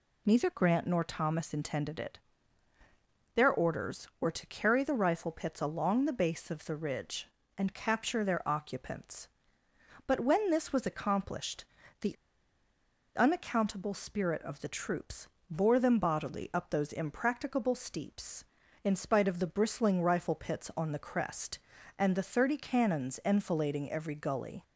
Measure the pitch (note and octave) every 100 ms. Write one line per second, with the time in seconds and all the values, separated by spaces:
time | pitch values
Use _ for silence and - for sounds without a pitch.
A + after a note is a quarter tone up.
0 | _ _ - A#3+ F#4 - F3+ E3+ - F3
1 | D#3+ - D#3 D#3+ - D3 C#3+ D3+ D3 D#3+
2 | A2 - _ _ _ _ _ _ - _
3 | _ _ _ - C4 - E3+ D#3+ F#2+ -
4 | - _ E3 - - - G#3+ B3 C#4 C4
5 | F#3 E3 E3+ - D#3+ - D3 E3 D#3+ A3+
6 | D4 B3 E3+ E3 - D#3 - D3+ D#3 B2
7 | - - - _ _ - G3 - - A3
8 | - A3+ G3+ F3 - D3+ - B2+ - -
9 | - - - _ _ _ _ _ _ -
10 | - - A#3 F4+ G#4 D#4+ - C4+ G3+ -
11 | G#3+ G3+ - - - - - _ - _
12 | G#3 - _ _ _ _ _ _ _ _
13 | _ - B3+ F4 - A#3 G#3+ G3 G3+ G3
14 | - G#3+ F3+ D#3 - C#3+ C#3+ - - F#3
15 | - - - _ _ D#3+ G#3 B3 B3 A#3
16 | F3 D#3 E3 C#3+ - F3 - D#3 D3 -
17 | D#3 - A#3 B3 C#4 C#4 A#3+ B3 - E3
18 | - - - - - _ _ _ G3 F#3+
19 | - G#3+ G3 F3 F3 - G#3+ - G#3+ F#3
20 | F3 F3 - D#3+ - D#3+ - - D#3+ D3
21 | - F3+ - - - - _ - - -
22 | G3 F#3 F#3 B3 C4 D4 - B3 A3+ D#3
23 | C3 - F#3 G3+ - D#3+ D3 D3 C#3+ D#3
24 | D#3 D3 D3+ C3+ A2+ A2+ _